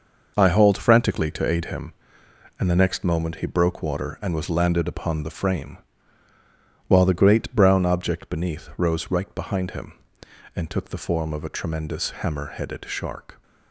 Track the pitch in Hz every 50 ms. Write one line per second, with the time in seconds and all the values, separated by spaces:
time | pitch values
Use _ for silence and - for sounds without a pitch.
0 | _ _ _ _ _ _ _ 104 98 90 85 107 107 104 98 - - - 113 117
1 | 117 - - - 82 76 - - - - 85 85 82 - - 69 69 76 - _
2 | _ _ _ _ _ _ _ _ - - _ _ - 90 87 90 92 92 - -
3 | - 87 85 82 82 80 80 - - 76 - 87 87 90 - - - 78 71 -
4 | - 73 71 - - 95 85 78 78 - 82 85 87 87 87 87 80 82 - -
5 | - 87 80 78 73 - - - - 95 95 80 - - - - _ _ _ _
6 | _ _ _ _ _ _ _ _ _ _ _ _ _ _ _ _ _ _ - 92
7 | 92 92 90 - 98 98 107 113 - - - 113 98 95 95 95 90 87 90 90
8 | - - 80 - - _ - 80 87 90 78 76 - - - - 87 82 82 82
9 | - - 92 87 98 - _ 98 92 - 104 95 92 90 - 73 - - - _
10 | _ _ _ _ - _ - - - - _ - 82 - - 104 - - - 87
11 | - - 87 82 80 80 78 76 82 80 - - - 85 80 78 78 78 82 80
12 | - - - - - 85 76 71 73 71 - - 73 67 67 - - - - -
13 | - 73 57 - _ - - _ _ _ _ _ _ _